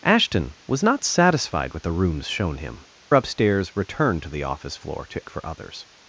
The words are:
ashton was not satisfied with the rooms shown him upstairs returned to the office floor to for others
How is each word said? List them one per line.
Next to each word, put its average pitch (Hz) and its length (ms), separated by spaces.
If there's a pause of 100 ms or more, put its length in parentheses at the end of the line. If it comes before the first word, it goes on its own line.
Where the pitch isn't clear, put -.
ashton 135 520 (100)
was 135 160
not 240 220
satisfied 147 680
with 80 100
the 87 80
rooms 85 360
shown 80 300
him 65 280 (280)
upstairs 104 600
returned 98 460
to 73 80
the 73 140
office 69 320
floor - 340
to - 200
for - 160
others 62 420 (220)